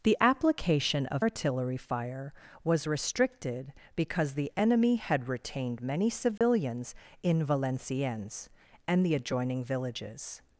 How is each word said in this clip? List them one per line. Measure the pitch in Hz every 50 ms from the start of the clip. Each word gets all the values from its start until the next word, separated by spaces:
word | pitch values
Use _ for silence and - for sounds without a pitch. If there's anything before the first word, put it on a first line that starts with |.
| -
"The | 220 208 -
application | 220 240 269 - - 320 311 - - 180 156 143 - - - 143 135
of | - - -
Artillery | 220 226 226 - - 147 127 131 127 127 127
fire | 127 - _ 127 120 120 123 127 135 139 143 - - - - - - -
was | 160 165 156 -
restricted | 151 151 147 - - - - 247 254 - _ - 139 120 123 135 139 - - - - -
because | - 165 - - 180 156 143
the | 135 147 143 135 -
enemy | - 208 226 240 233 233 240 247
had | 220 - - 160 135 123 127
retained | 127 120 - - - 135 127 123 120 113
many | 120 127 139 165 202 233
civilians | - - - 240 214 202 233 240 247 220 151 123 117 120 123 - - - - - - -
in | - 175 165 160 156
Valenciennes | 139 147 139 135 131 127 131 - - 135 131 139 131 117 110 98 - - - - - - _ - _ - - _
and | - 175 180 185
the | 170 156
adjoining | 135 120 - 135 127 123 127 127 127
villages. | 123 120 131 127 127 127 113 - 110 107 113 131 - - - - _ _ _